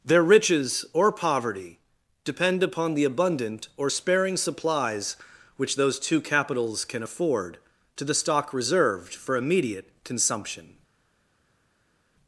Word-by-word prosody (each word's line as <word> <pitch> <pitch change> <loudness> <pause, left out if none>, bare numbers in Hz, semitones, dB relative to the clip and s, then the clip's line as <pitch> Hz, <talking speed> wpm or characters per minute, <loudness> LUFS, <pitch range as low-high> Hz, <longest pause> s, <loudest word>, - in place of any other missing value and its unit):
Their 170 +2 +6
riches 170 - +5
or 215 - +5
poverty 115 - -3 0.4
depend 185 +2 0
upon 165 -3 -1
the 145 - +2
abundant 130 -7 -1
or 140 -1 -1
sparing 185 +4 +1
supplies 150 - -2 0.4
which 135 - -1
those 140 -1 +1
two 150 +3 0
capitals 135 -8 -1
can 120 -3 -7
afford 110 - -3 0.4
to 140 - -7
the 150 - -1
stock 145 -1 +1
reserved 120 - +1
for 130 - -4
immediate 125 - -1
consumption. - - -2
145 Hz, 115 wpm, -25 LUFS, 120-170 Hz, 0.4 s, Their